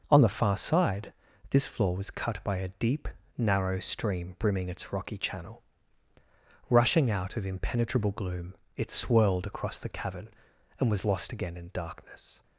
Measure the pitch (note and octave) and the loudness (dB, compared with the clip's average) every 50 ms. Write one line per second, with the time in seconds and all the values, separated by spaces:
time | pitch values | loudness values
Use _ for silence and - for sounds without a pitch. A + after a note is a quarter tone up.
0 | - - D3+ D3 B2 G#2 - - - G2+ G2 - - - C#3+ F3+ F3+ A2+ F#2+ G2+ | 4 6 8 8 8 6 4 2 2 2 2 0 0 2 2 2 2 2 0 -4
1 | G#2 - _ _ _ _ _ _ - - - C#3 - - - - G#2+ F2+ F2+ G2 | -6 -12 _ _ _ _ _ _ -6 2 2 2 2 2 0 0 0 0 0 -2
2 | G2 - - - - A#2 G#2+ - - G#2 G2 F#2 F#2+ F#2 - _ A#2 A2+ C#3 - | -4 -6 -8 -6 -6 -4 -6 -4 -4 -2 -2 -2 -4 -6 -4 _ 0 0 0 0
3 | _ - - - - _ _ - A#2 G#2+ G2 G2 F#2+ F#2+ F#2+ F#2 - - - - | _ -8 -10 -10 -20 _ _ -2 2 2 2 2 2 0 -2 -2 -4 -6 -6 -2
4 | - G#2+ F#2+ F2+ F2 F2+ F2+ _ - G#2 G2 F#2+ F#2 F2+ F2 - - - - F#2+ | -2 -2 -2 -2 -6 -8 -6 _ 0 0 0 0 -2 -4 -6 -8 -8 -6 -6 -6
5 | - - G#2+ G2 - - - F#2 E2+ F#2+ A2 - _ _ _ _ _ _ _ _ | -6 -6 -8 -6 -6 -6 -6 -8 -10 -12 -16 -18 _ _ _ _ _ _ _ _
6 | _ _ _ - _ _ _ _ _ _ - _ - - B2 A#2+ A#2+ - - E3 | _ _ _ -20 _ _ _ _ _ _ -20 _ -2 4 6 6 6 6 4 4
7 | C#3 A#2+ G#2 F#2+ F#2 F#2 - - F#2+ F#2+ F#2+ F#2 - - - A#2+ A#2 - - A#2+ | 2 2 0 -2 -2 -4 -4 -4 -4 -4 -4 -2 -2 0 2 0 0 2 0 0
8 | G#2 G#2 G2 - G2+ F#2 F2+ F2+ F2 F#2 - _ _ _ _ - A2 - - - | 0 0 -2 -2 -4 -4 -4 -4 -6 -10 -12 _ _ _ _ -6 -6 0 0 -2
9 | - - A#2+ A2+ A2 G2+ F#2 F2+ F2+ G2 - - - G2 - - - - - - | 2 4 6 6 6 6 2 0 -2 -6 -6 -6 -6 -6 -6 -6 -8 -8 -8 -6
10 | - G2 F#2 F2+ G2+ - - - - _ _ _ _ _ _ - C#3 A2+ G#2+ F#2+ | -6 -6 -6 -8 -14 -14 -18 -20 -20 _ _ _ _ _ _ 0 2 2 2 2
11 | - G#2+ F#2+ - - - A#2+ G#2+ G2+ F2 E2+ F2 F2 F2 _ F#2 E2+ E2 - - | 2 0 0 0 -2 -6 -6 -6 -6 -6 -6 -10 -12 -8 _ -8 -8 -6 -10 -14
12 | - - - - - - - - _ _ _ | -18 -18 -16 -14 -12 -14 -14 -16 _ _ _